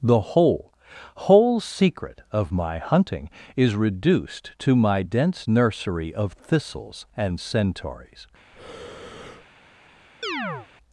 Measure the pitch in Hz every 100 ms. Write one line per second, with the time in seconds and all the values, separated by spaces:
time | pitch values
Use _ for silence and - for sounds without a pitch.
0 | 120 117 - 165 165 85 - _ _ -
1 | - - - 202 240 233 - - 190 -
2 | 65 - _ 107 85 87 82 82 - 165
3 | 196 78 78 - - - 127 104 110 92
4 | 147 160 - - - _ 143 127 107 98
5 | 92 117 175 175 - 113 120 - - 85
6 | 80 - 104 - - 160 - - 107 -
7 | - - 101 87 - 117 98 87 76 62
8 | - - - _ _ - - - - -
9 | - - - - - _ _ _ _ _
10 | _ _ 427 302 220 143 104 _ _